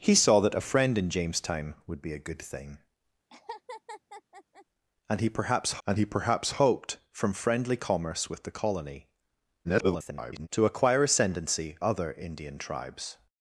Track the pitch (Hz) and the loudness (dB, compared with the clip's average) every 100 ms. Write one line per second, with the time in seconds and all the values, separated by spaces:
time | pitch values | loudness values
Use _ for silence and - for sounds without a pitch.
0 | - 202 - 107 101 87 - 135 131 110 | 6 6 8 8 6 2 2 2 4 2
1 | 90 90 82 82 - 80 76 - - 78 | 0 0 -2 -2 -4 -4 -6 -10 -10 -8
2 | 80 73 78 78 - 65 71 73 _ _ | -8 -8 -10 -12 -10 -12 -12 -16 _ _
3 | _ _ _ - - 453 - 453 - 415 | _ _ _ -20 -16 -16 -14 -16 -14 -18
4 | _ 415 _ 370 _ 370 _ _ _ _ | _ -20 _ -20 _ -20 _ _ _ _
5 | - 90 110 - 104 120 - - - 101 | -8 -2 -2 -2 -2 -2 -2 -6 -2 0
6 | 104 101 117 110 - - 139 104 - - | 0 0 0 0 -2 2 2 2 -4 -14
7 | _ - 107 98 117 120 123 123 - 90 | _ -4 -2 0 0 0 0 -4 0 -2
8 | 82 85 - - - - 107 92 71 71 | 0 -6 -8 -8 -10 -4 -2 -2 -6 -12
9 | _ _ _ _ _ _ 85 98 - 87 | _ _ _ _ _ _ 0 2 2 0
10 | - 71 60 - 80 - 107 - 127 131 | -8 -12 -10 -10 -4 2 2 4 4 4
11 | 143 - 101 87 80 - 80 76 107 120 | 4 4 2 0 -4 -4 -6 -2 -2 0
12 | 80 - 90 76 73 71 - 69 65 67 | -4 -6 -10 -10 -10 -12 -8 -6 -8 -10
13 | - - _ _ | -14 -14 _ _